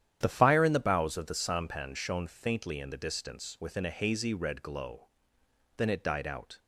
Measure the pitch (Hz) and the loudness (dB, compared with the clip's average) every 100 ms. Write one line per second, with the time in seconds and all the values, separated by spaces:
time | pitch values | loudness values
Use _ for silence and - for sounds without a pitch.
0 | _ _ 95 - 127 151 160 147 101 92 | _ _ -2 6 8 8 6 4 4 2
1 | 80 87 80 - - 85 82 78 67 67 | 2 -2 -6 -4 0 -2 -2 -6 -6 -8
2 | - 90 87 - 117 117 85 73 69 67 | -4 -2 -4 -4 -2 -2 -4 -6 -6 -6
3 | 80 - 69 62 - - 82 104 87 - | -6 -6 -8 -10 -12 -8 -6 -4 -4 0
4 | 104 110 117 101 78 69 - 71 64 58 | 0 0 -2 -2 -2 -4 -6 -6 -8 -10
5 | - _ _ _ _ _ _ - 110 95 | -20 _ _ _ _ _ _ -2 0 0
6 | - 73 73 67 - - | 0 -2 -4 -8 -12 -20